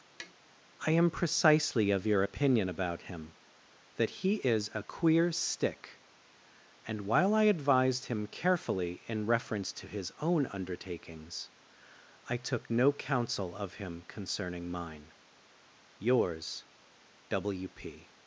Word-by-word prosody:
I - - +4
am 170 +1 +5
precisely 155 - +4
of 100 +1 0
your 100 -2 +4
opinion 110 0 +2
about 90 -1 -3
him, 80 -3 -11 0.6
that - - -1
he 195 +3 +3
is 115 - +1
a 105 - -3
"queer 165 - +3
stick," 170 - -2 0.9
and 110 -2 -4
while 190 - +4
I 215 - +5
advised 130 -10 +3
him 105 -3 -2
carefully 105 - -1
in 110 -2 -3
reference 110 -4 0
to - - -10
his 95 -3 -6
own 155 -3 +2
undertakings, 90 -3 -8 0.8
I 120 - -1
took 120 -1 -4
no 125 +5 +5
counsel 120 -10 -2
of 100 -2 -7
him 90 -4 -9
concerning 90 -3 -5
mine. 80 -3 -8 0.9
Yours, 90 -8 0 0.6
W 95 -2 -2
P. - - -14
105 Hz, 120 wpm, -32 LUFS, 90-140 Hz, 0.9 s, am